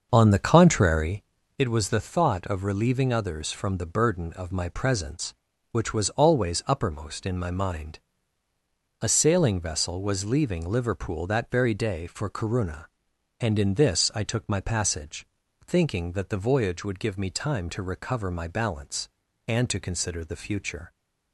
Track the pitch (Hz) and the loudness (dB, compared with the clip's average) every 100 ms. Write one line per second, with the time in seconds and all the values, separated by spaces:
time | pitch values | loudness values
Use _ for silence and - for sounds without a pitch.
0 | _ 117 110 98 - 160 175 - 92 80 | _ 8 8 6 8 8 8 8 4 4
1 | 80 101 _ _ _ - 131 117 101 110 | 0 -4 _ _ _ -2 2 2 2 -2
2 | - - 160 92 - 98 98 98 117 127 | 0 0 2 0 -2 -4 -2 0 0 2
3 | 131 117 92 78 80 - 101 92 85 107 | 0 0 -2 -6 -8 -4 -2 -2 -2 0
4 | 117 90 82 87 90 92 87 - 131 120 | 0 0 -6 -8 -6 -4 -4 -2 0 0
5 | 76 76 - _ _ _ _ 117 - 110 | -4 -10 -12 _ _ _ _ -4 -2 -2
6 | 101 - 151 147 87 87 - 139 101 73 | -2 4 4 4 0 -2 -2 -2 -2 -6
7 | 76 - 95 90 90 90 95 82 76 - | -12 -8 -6 -4 -4 -2 -2 -4 -10 -16
8 | _ _ _ _ _ _ _ _ _ _ | _ _ _ _ _ _ _ _ _ _
9 | 113 - 151 180 143 92 82 - - 90 | 0 4 4 4 4 2 -4 -4 -4 -4
10 | 101 98 101 139 139 82 85 117 117 92 | -2 -2 0 0 0 -4 -2 -2 -2 -4
11 | - 80 90 107 - 123 127 104 113 82 | -4 -4 -2 -2 0 0 0 0 -2 -4
12 | 87 - 101 - 110 123 90 76 - _ | -8 -8 -8 -4 -2 0 -2 -6 -18 _
13 | _ _ _ _ 117 107 101 95 143 80 | _ _ _ _ 0 2 2 4 2 2
14 | - - 101 113 - 101 - 113 104 - | -2 -2 -4 -4 -2 -4 -2 -2 -2 -4
15 | 76 - - _ _ _ - 175 151 95 | -8 -16 -18 _ _ _ -2 0 0 -2
16 | 85 92 95 101 107 139 98 87 101 92 | -4 -4 -4 -2 0 2 0 -2 -6 -4
17 | 113 98 95 - 147 127 85 - 92 90 | -4 -4 -6 -4 -4 -4 -4 -6 -6 -8
18 | - 127 98 85 85 107 113 80 71 - | -6 -4 -4 -4 -4 -2 -4 -4 -10 -10
19 | - _ _ _ - 117 123 101 - 87 | -10 _ _ _ -4 -2 0 -4 -4 -4
20 | - 85 82 85 - 101 - 85 85 _ | -6 -6 -8 -10 -6 -6 -6 -12 -14 _
21 | _ _ _ | _ _ _